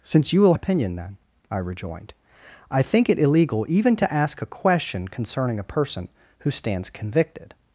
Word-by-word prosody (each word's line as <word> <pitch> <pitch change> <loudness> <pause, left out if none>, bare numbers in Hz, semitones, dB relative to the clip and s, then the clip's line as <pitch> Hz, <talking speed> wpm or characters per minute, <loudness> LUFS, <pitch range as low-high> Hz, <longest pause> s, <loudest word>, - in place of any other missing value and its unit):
"Since 155 -1 +3
you 185 - +6
will 190 -4 +7
opinion 155 - -1
then," 95 +3 -12 0.3
I - - -4
rejoined, 90 +1 -9 0.6
"I 135 0 +2
think 225 - +3
it 210 - +4
illegal 145 -7 +3
even 220 +8 +3
to 195 -7 0
ask 150 0 0
a - - -6
question 155 - 0
concerning 120 +2 -4
a 100 - -7
person 100 - -4 0.3
who 145 - -2
stands 95 -8 -4
convicted." 160 +10 -3
135 Hz, 170 wpm, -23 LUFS, 100-165 Hz, 0.6 s, will